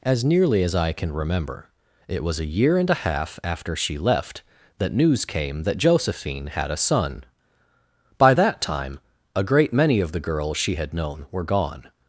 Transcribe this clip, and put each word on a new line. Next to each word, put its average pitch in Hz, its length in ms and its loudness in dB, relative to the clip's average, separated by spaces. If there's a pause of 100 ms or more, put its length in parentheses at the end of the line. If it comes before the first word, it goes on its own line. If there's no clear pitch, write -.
As 127 220 0
nearly 151 380 4
as 85 100 0
I 82 200 0
can 82 200 -4
remember, 78 540 -4 (400)
it 73 160 -4
was 80 160 -4
a 80 60 -4
year 117 340 2
and 180 100 0
a - 140 -2
half 76 400 -4
after 82 320 -6
she 76 240 -6
left 90 420 -2 (380)
that 98 140 -2
news 139 320 2
came 73 360 -6
that 85 160 -2
Josephine 71 720 0
had 71 240 -6
a 76 60 -4
son. 80 460 -2 (920)
By 131 160 8
that 180 300 2
time 69 380 -6 (360)
a 98 80 2
great 139 300 4
many 135 260 4
of 82 120 0
the 87 80 -2
girls 78 380 -2
she - 180 -2
had 78 180 -4
known 76 360 -4
were 92 140 -4
gone. 78 460 -2 (180)